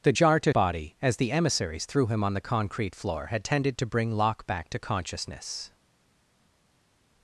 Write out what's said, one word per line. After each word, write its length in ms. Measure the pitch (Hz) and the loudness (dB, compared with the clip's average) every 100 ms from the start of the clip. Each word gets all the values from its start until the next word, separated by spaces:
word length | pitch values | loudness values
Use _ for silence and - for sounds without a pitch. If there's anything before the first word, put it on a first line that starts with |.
The 100 | 147 | 2
jar 280 | 113 165 156 | 4 4 6
to 140 | 160 | 4
body 480 | 123 92 82 78 _ | 4 2 0 -8 _
as 140 | 135 113 | -2 0
the 140 | 120 | 0
emissaries 540 | 151 160 - 90 80 | 2 0 0 -4 -6
threw 220 | - 143 117 | -2 0 2
him 140 | 113 | 2
on 120 | 101 | 0
the 80 | 98 | -2
concrete 560 | - 117 104 - 101 - | -2 -2 -2 -4 -6 -4
floor 300 | 101 80 69 | -4 -4 -4
had 180 | 113 | -6
tended 320 | - 147 139 123 | 0 0 0 -2
to 100 | 113 | -2
bring 240 | 117 113 | 0 0
Locke 340 | 107 107 110 | 2 0 0
back 240 | - 90 - | -6 -6 -6
to 80 | - | -10
consciousness. 920 | - 101 85 90 - 78 - - - _ _ _ _ _ _ _ _ _ _ _ _ _ _ _ | -4 -4 -4 -8 -10 -12 -12 -12 -12 _ _ _ _ _ _ _ _ _ _ _ _ _ _ _